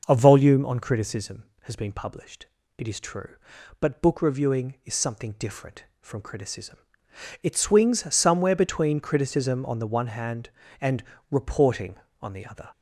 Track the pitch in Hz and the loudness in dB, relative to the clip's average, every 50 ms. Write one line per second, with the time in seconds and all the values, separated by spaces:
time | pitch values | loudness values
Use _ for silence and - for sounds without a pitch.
0 | - - 143 117 123 143 139 139 139 143 139 135 139 131 127 120 - - 131 110 | 4 2 2 8 10 10 10 10 8 6 6 6 2 -2 -4 -6 -2 -2 -2 -2
1 | 107 - - 110 104 - 98 107 - _ _ _ _ - 113 - 117 101 101 - | -2 -4 -6 -8 -8 -8 -14 -18 -20 _ _ _ _ -14 -10 -8 -8 -8 -8 -8
2 | - 104 - - - - - _ - _ _ _ _ _ _ - 123 110 101 - | -10 -10 -12 -12 -20 -20 -20 _ -20 _ _ _ _ _ _ -10 -8 -8 -8 -8
3 | - - - 101 95 - - _ _ - - - - - - _ - 147 131 _ | -12 -12 -12 -12 -14 -14 -20 _ _ -20 -20 -20 -20 -20 -6 _ -2 -2 0 _
4 | - 170 160 - 165 156 131 139 147 139 135 131 123 123 135 _ _ - - - | 2 2 2 4 0 0 0 0 0 0 0 0 -4 -6 -12 _ _ -8 -4 -4
5 | - 139 110 - - 110 107 107 - 104 - - - - - - - _ _ _ | -4 -4 -4 -6 -10 -10 -8 -6 -8 -8 -8 -12 -18 -18 -20 -20 -20 _ _ _
6 | _ - - 107 - - - 104 104 - - - - - - _ _ _ _ _ | _ -12 -12 -12 -12 -12 -14 -12 -12 -12 -12 -12 -14 -18 -20 _ _ _ _ _
7 | _ _ _ - - - - - - 170 - - - - 202 214 226 233 247 226 | _ _ _ -20 -18 -18 -18 -6 -6 -4 -2 -2 0 4 4 4 6 4 0 -2
8 | - 151 - - - 170 170 175 180 185 190 175 185 - - - 160 151 151 147 | -4 -2 -2 2 4 4 4 4 4 2 2 2 0 0 0 0 0 0 0 -2
9 | - - 151 143 139 131 - 143 127 131 127 127 135 127 120 113 113 107 113 117 | -2 0 0 0 0 0 -2 -2 0 0 -2 -4 -4 -6 -4 -4 -4 -2 -2 -2
10 | 120 120 107 120 117 117 117 117 117 - _ _ - - - _ - 135 135 117 | -2 -4 -6 -8 -6 -6 -6 -8 -10 -14 _ _ -20 -20 -12 _ -2 0 0 -2
11 | - - - - _ _ 143 135 - - - - 143 131 120 - 101 92 95 - | -4 -10 -20 -20 _ _ -4 -2 -2 -2 2 4 4 4 4 -2 -8 -10 -12 -16
12 | _ _ _ _ - 107 98 95 90 - 101 - - - - _ | _ _ _ _ -12 -10 -10 -12 -14 -14 -16 -18 -18 -20 -20 _